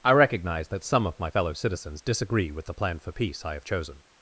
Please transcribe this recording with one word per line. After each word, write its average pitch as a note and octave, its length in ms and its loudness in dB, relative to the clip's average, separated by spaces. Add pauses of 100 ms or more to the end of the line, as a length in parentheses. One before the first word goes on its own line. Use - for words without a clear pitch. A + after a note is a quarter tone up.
I B2+ 100 6
recognize F2+ 560 4
that G2 140 -6
some B2 220 2
of E2+ 140 -4
my E2+ 100 -4
fellow E2+ 240 0
citizens D2+ 500 -4
disagree A2 520 0
with D#2 140 -8
the - 60 -10
plan F2 260 -4
for - 120 -10
peace - 320 -4
I D#2 120 -6
have C#2+ 100 -10
chosen. D2 400 -4 (180)